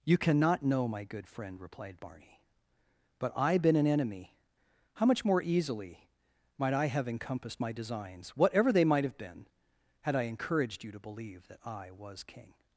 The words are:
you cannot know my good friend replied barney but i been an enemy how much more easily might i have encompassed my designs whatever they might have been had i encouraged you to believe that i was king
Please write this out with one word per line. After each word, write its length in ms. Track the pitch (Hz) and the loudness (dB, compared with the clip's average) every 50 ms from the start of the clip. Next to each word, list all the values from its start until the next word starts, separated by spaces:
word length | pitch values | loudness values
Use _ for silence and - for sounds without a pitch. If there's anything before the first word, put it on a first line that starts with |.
| _ | _
you 140 | 156 170 | 4 2
cannot 460 | 170 - 170 147 147 151 165 180 - 147 | 4 4 2 4 4 4 2 2 2 2
know 240 | 135 135 131 123 | 0 2 2 0
my 160 | 117 107 104 104 | -2 -4 -6 -8
good 240 | 101 - 104 95 | -8 -10 -10 -10
friend 340 | - - - 107 95 92 92 | -10 -12 -10 -10 -10 -10 -12
replied 400 | 95 85 - - 104 98 95 87 | -14 -16 -14 -12 -12 -12 -12 -14
barney 400 | - 82 80 80 - - - _ _ _ _ _ _ _ _ _ _ _ _ _ _ _ _ | -16 -16 -16 -18 -20 -20 -20 _ _ _ _ _ _ _ _ _ _ _ _ _ _ _ _
but 140 | _ 127 123 - | _ -4 -4 0
i 220 | - 135 151 180 | 0 2 2 2
been 180 | 185 160 165 160 | 6 6 6 6
an 100 | 151 147 | 6 6
enemy 520 | 147 147 147 135 110 101 92 92 - _ _ _ _ _ _ _ _ _ _ _ _ _ | 4 4 2 2 -2 -4 -10 -14 -18 _ _ _ _ _ _ _ _ _ _ _ _ _
how 120 | - 220 | 2 2
much 180 | 247 254 - - | 2 2 4 2
more 180 | 208 190 180 | 2 2 2
easily 680 | - 170 170 175 160 143 120 107 98 87 82 - _ _ _ _ _ _ _ _ _ _ _ | 2 2 2 2 2 0 -6 -6 -8 -12 -14 -20 _ _ _ _ _ _ _ _ _ _ _
might 160 | - 135 131 135 | -2 0 2 2
i 120 | 139 151 | 2 2
have 220 | 143 113 147 127 | 2 0 -2 -2
encompassed 540 | 120 117 113 - - 131 127 - 117 - _ | -2 -4 -6 -4 -6 -6 -6 -6 -10 -6 _
my 120 | 123 113 | -6 -6
designs 580 | 113 120 113 110 120 107 101 92 92 87 87 - | -4 -6 -6 -6 -6 -8 -8 -10 -14 -16 -16 -14
whatever 420 | - 131 165 196 - 190 226 269 | 2 2 2 4 6 4 4 6
they 120 | 214 185 165 | 6 6 6
might 200 | 160 151 143 139 | 6 4 2 2
have 140 | 135 - - | -2 -6 -8
been 280 | 104 90 85 - - _ _ _ _ _ _ _ _ _ _ _ | -14 -12 -12 -16 -20 _ _ _ _ _ _ _ _ _ _ _
had 140 | - 147 139 | -6 -2 -2
i 60 | 135 | -2
encouraged 640 | 120 117 113 - - - 165 156 135 113 101 - - | -2 -4 -6 -8 -6 -2 0 0 0 -2 -6 -12 -12
you 80 | 107 | -14
to 80 | 101 101 | -14 -12
believe 480 | - 107 104 110 113 107 92 90 - _ | -14 -12 -12 -12 -12 -12 -14 -16 -18 _
that 120 | - - - | -20 -16 -12
i 240 | 120 110 101 95 92 | -12 -12 -12 -14 -16
was 340 | 92 95 104 101 98 92 - | -16 -16 -16 -16 -14 -16 -16
king 300 | - - 120 101 - _ _ _ _ _ | -18 -18 -20 -20 -20 _ _ _ _ _